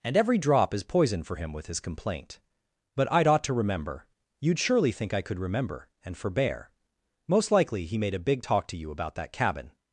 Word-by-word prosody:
And - - 0
every 230 +2 +5
drop 145 - +4
is 100 -2 -3
poison 130 - +2
for - - -7
him 80 -3 -8
with 75 +1 -11
his 85 -1 -3
complaint. 85 -3 -8 0.6
But 135 -1 +1
I'd 165 -1 +5
ought 150 0 +6
to 135 - -1
remember. 95 - -3 0.3
You'd 165 +3 +1
surely 245 +2 +4
think 110 -3 -6
I 100 - +1
could 90 - -7
remember, 95 0 -4
and - - -11
forbear. - - -2 0.6
Most 210 +5 +3
likely 145 - +3
he 100 +8 -4
made 105 -2 -1
a 95 - -3
big 125 +7 0
talk 100 -5 0
to 90 - -8
you 80 -2 -9
about 75 - -7
that - - -8
cabin." - - -2
110 Hz, 210 wpm, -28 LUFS, -, 0.6 s, ought